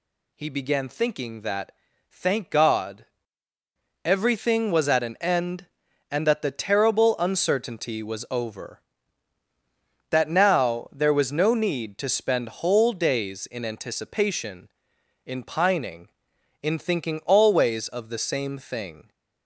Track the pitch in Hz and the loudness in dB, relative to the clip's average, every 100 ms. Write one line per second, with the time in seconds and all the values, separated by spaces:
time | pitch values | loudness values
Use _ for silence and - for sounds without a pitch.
0 | _ _ _ _ 151 139 131 143 131 - | _ _ _ _ -8 -6 -2 -2 -2 -4
1 | 240 - 120 113 107 98 92 _ _ _ | -4 -4 -8 -6 -4 -4 -6 _ _ _
2 | _ - 185 214 180 147 156 113 95 101 | _ -4 -2 -2 0 4 6 4 -2 -12
3 | - _ _ _ _ _ _ _ _ _ | -20 _ _ _ _ _ _ _ _ _
4 | 165 190 226 233 240 226 226 165 143 127 | -2 2 2 0 0 0 2 2 2 0
5 | 120 113 175 175 180 180 - _ _ _ | 0 -4 0 0 -2 -8 -12 _ _ _
6 | _ 147 156 147 147 - - 202 220 208 | _ 0 2 2 -2 -6 0 4 4 4
7 | 226 - 180 190 - 139 - 113 - 110 | 2 4 0 0 0 0 -2 -10 -6 -6
8 | 107 110 123 127 120 101 85 - _ _ | -6 -8 -4 -4 -4 -8 -14 -16 _ _
9 | _ _ _ _ _ _ _ _ _ _ | _ _ _ _ _ _ _ _ _ _
10 | _ 160 151 170 202 160 127 117 - 135 | _ 0 2 4 4 4 2 -2 -8 0
11 | 151 143 127 147 202 233 214 135 110 101 | 2 4 2 2 2 2 0 -2 -6 -6
12 | 135 - - 127 117 - 170 202 233 185 | -4 -2 0 -2 -2 -4 2 4 4 2
13 | 165 123 98 95 - 120 117 110 123 - | 0 0 -2 -8 -10 -8 -6 -6 -8 -8
14 | 107 - 208 - 107 92 95 _ _ _ | -6 -2 0 0 -8 -12 -20 _ _ _
15 | _ _ - 131 120 156 180 180 107 85 | _ _ -10 -10 -6 0 0 0 -4 -12
16 | 87 _ _ _ _ _ 151 156 - 170 | -20 _ _ _ _ _ -4 -4 -2 -2
17 | 165 156 - 202 214 175 123 113 - 120 | -2 -6 4 6 6 6 2 0 -6 -10
18 | 110 113 - - 139 139 - 120 95 78 | -8 -6 -4 -4 -6 -8 -8 -8 -8 -12
19 | - _ _ _ | -20 _ _ _